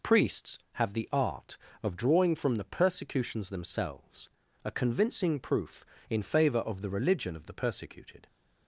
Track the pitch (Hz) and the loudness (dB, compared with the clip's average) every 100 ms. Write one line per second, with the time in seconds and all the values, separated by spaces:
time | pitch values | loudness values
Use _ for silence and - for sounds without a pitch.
0 | - 220 113 - - - _ - 110 107 | 6 4 4 -2 -10 -14 _ -2 0 0
1 | - 143 110 67 - - - - 104 85 | 0 0 0 -2 -12 -18 -18 -6 -4 0
2 | 120 170 180 160 143 113 98 - 185 - | 4 4 4 2 0 0 -4 0 0 0
3 | 143 135 117 110 98 92 87 - 85 67 | -4 -2 -2 -4 -6 -6 -4 -4 -4 -6
4 | _ - - _ _ _ 110 - 123 127 | _ -20 -20 _ _ _ -8 0 0 2
5 | 226 - 175 147 - 127 76 - - - | 0 0 -2 -2 0 0 0 -12 -20 -20
6 | - 110 101 156 156 117 110 95 98 98 | -4 -2 2 4 4 2 -2 -4 -2 0
7 | 143 185 95 80 - - 123 - 73 - | 0 0 -2 -6 -12 -4 -4 -4 -12 -14
8 | - - - _ _ _ | -18 -20 -20 _ _ _